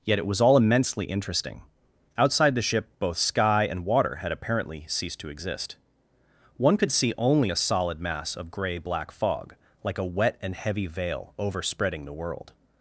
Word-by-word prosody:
Yet 105 -2 +2
it - - -4
was 100 +1 -1
all 130 +4 +9
immensely 115 -3 +4
interesting. 95 -1 -3 0.6
Outside 140 0 +5
the 120 - +1
ship 110 0 0
both 85 -1 -2
sky 105 +1 +4
and 90 -1 -6
water - - +2
had - - -5
apparently 80 -9 -4
ceased - - -3
to 80 - -10
exist. 75 0 -7 0.8
One 205 - +5
could 210 -1 +1
see 120 -4 +3
only 125 -2 +3
a 85 - -3
solid 85 -3 +1
mass 80 -2 -4
of 85 -1 -10
gray 90 -2 -4
black 80 - -5
fog - - -3 0.3
like - - -4
a 95 - -1
wet 95 +4 0
and 95 -2 -6
heavy 105 0 -3
veil 90 +1 -6
overspreading 95 -6 -2
the 70 - -12
world. 85 +3 -9
95 Hz, 180 wpm, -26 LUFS, 85-115 Hz, 0.8 s, all